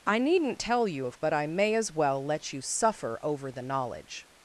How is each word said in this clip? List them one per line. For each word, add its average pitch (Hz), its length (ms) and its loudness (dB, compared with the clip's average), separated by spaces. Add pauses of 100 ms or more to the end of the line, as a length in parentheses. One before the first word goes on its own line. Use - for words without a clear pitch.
"I 202 120 4
needn't 285 420 2
tell 233 280 2
you, 135 200 -4
of 123 140 -8
but 156 120 2
I 147 140 2
may 202 300 2
as 214 180 0
well 139 320 2
let 151 280 -2
you 139 100 -8
suffer 143 580 0
over 139 300 -4
the 127 100 -10
knowledge." 123 640 -6 (180)